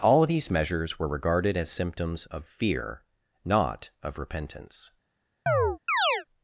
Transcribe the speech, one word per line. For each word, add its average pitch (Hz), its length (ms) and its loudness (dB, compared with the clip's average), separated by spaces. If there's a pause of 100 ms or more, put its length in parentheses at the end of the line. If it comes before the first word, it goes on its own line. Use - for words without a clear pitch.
All 131 220 6
of 156 40 4
these 160 220 0
measures 80 500 0
were 80 100 -2
regarded 87 500 0
as 82 120 0
symptoms 85 540 0
of 80 220 -10
fear, 62 560 -4 (420)
not 87 460 0 (140)
of 73 160 -8
repentance. - 720 -8 (1500)